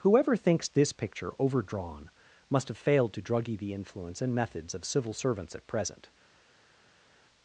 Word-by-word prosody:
Whoever 240 - +7
thinks 175 -5 +3
this 145 -1 +4
picture 110 -6 -6
overdrawn 105 - -1 0.4
must 135 -2 +2
have 120 - -7
failed 130 -2 +4
to 105 - -8
druggy 115 +1 -1
the 100 0 -6
influence 95 -1 -10
and 130 -1 0
methods 95 -9 -2
of 85 -4 -8
Civil 125 -7 0
Servants 110 - -2
at - - -14
present. - - -4
115 Hz, 155 wpm, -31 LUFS, 100-135 Hz, 0.4 s, Whoever